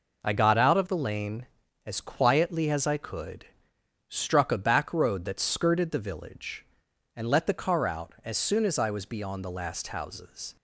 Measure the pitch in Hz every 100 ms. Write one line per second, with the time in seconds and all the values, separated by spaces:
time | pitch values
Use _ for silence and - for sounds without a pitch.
0 | _ _ 104 107 107 110 131 180 190 180
1 | 120 104 104 110 127 _ _ _ - -
2 | - - 123 143 175 165 156 143 147 147
3 | - 85 80 - - _ _ _ _ _
4 | _ - - 151 135 107 113 123 - 170
5 | 131 95 90 98 - - 170 170 170 143
6 | 104 80 82 - - - _ _ _ _
7 | _ - 117 143 - 185 - 170 104 80
8 | 85 - 113 110 - 214 208 151 110 104
9 | 95 110 98 95 92 90 87 82 - 87
10 | 78 80 90 - - -